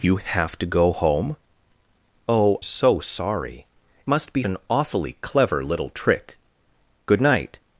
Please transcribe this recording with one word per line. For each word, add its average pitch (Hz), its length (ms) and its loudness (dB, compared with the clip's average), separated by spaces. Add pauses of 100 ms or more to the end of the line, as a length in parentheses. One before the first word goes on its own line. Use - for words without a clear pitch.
You 95 180 2
have - 420 -4
to 95 60 -2
go 87 280 2
home? 80 420 0 (880)
Oh, 104 360 4
So - 380 2
sorry. 82 640 -6 (400)
Must 147 260 -2
be 131 120 -2
an 95 100 -2 (140)
awfully 107 520 -2
clever 110 420 0
little 73 260 -4
trick. - 480 -2 (720)
Good 104 140 4
night!" 127 360 0 (220)